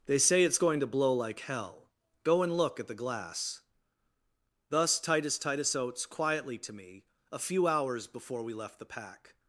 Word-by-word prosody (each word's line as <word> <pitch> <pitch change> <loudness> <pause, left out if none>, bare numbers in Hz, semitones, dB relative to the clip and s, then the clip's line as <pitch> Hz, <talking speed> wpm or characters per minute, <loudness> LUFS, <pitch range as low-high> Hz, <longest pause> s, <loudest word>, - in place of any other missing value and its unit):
"They 140 - +2
say 180 +7 +8
it's 170 - +5
going 160 -4 +3
to 140 - 0
blow 135 +1 +2
like 115 -3 -3
hell. - - -8 0.3
Go 170 +3 +4
and 170 -1 0
look 170 - 0
at - - -8
the 115 - -9
glass." 115 -5 -5 1.1
Thus 165 +1 +4
Titus 155 -3 +1
Titus 145 -1 0
Oates 125 -1 -3
quietly 155 -6 -3
to - - -10
me 95 -1 -18 0.3
a - - -8
few 180 -1 +1
hours 130 - -1
before 120 -1 -9
we 115 0 -8
left 110 -2 -11
the - - -14
pack. - - -15
140 Hz, 185 wpm, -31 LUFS, 120-160 Hz, 1.1 s, say